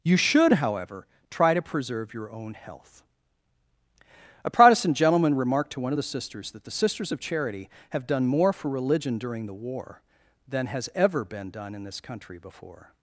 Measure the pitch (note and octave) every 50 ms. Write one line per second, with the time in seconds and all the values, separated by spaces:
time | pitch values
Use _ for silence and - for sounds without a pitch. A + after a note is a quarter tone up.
0 | _ E3 F3+ E3+ - - - D4+ E4 E4 C4 D3 C#3+ A2+ G#2 F#2+ F2+ - G2 F#2+
1 | - _ _ _ _ _ - - E3+ E3 E3 F3 E3 - - D3+ B2+ A#2 B2 A2
2 | A2+ G#2+ - A2+ G#2+ A2 A2 A2+ A2 A2 G#2+ - - - E2 - _ - _ -
3 | _ _ _ _ _ _ _ _ _ _ _ _ _ _ _ _ _ _ _ _
4 | _ _ - - - - - _ _ D3+ - - A#3+ A#3+ A3+ - - F3 C#3 -
5 | D#3+ D#3 E3+ E3+ E3 D3+ C#3+ C3+ B2+ B2+ C3 C#3+ D3 - - C#3 B2+ B2+ C#3+ C#3+
6 | C3+ - - B2+ - - - G#2 F#2+ - - G#2+ _ - - - G#3+ G#3 - -
7 | G#3 - D#3+ C3 - - E3+ D#3 C#3+ A#2+ G2+ G2 F#2+ - - - - _ - D3
8 | B2+ A#2+ D3 C3 B2+ B2+ C#3 D3+ F3+ G3 F#3 - - D3 C3+ C3 B2+ C3 D3+ E3
9 | - C#3 A#2+ G#2+ A#2+ B2 A#2 A2+ A2 G2+ G2 G2+ A#2 B2 C3 B2 - - - -
10 | _ _ _ _ _ _ _ _ _ - C3+ C3 B2+ A2+ C3 C3 A#2 - _ F#3
11 | F3+ G3+ F3+ C#3+ G#2+ F#2 G#2+ G2+ G2 F#2+ - A2 G2+ G2+ G#2 G#2 G2+ G2 F#2 -
12 | - - B2 G2+ - - F2+ F2 E2+ F#2 - - - F#2 E2+ D#2+ E2 - _ _